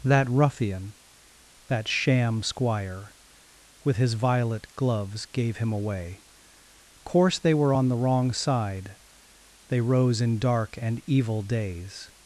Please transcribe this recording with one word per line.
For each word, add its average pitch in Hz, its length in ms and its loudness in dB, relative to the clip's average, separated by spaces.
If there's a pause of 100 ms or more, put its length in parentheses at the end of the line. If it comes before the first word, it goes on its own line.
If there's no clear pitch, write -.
That 135 280 4
ruffian, 107 640 0 (720)
that 110 200 -4
sham 120 540 0
squire, 101 720 -6 (720)
with 131 140 0
his 120 160 2
violet 117 520 0 (120)
gloves 110 480 -2
gave 117 320 -4
him 113 160 -2
away. 95 480 -6 (800)
Course 180 340 4
they 165 160 2
were 143 200 4
on 131 180 4
the 123 80 2
wrong 127 340 2
side. 101 600 -2 (760)
They 127 120 0
rose 123 400 2
in 117 160 2
dark 117 460 0
and 113 240 -4
evil 113 340 0
days. 98 680 -6 (160)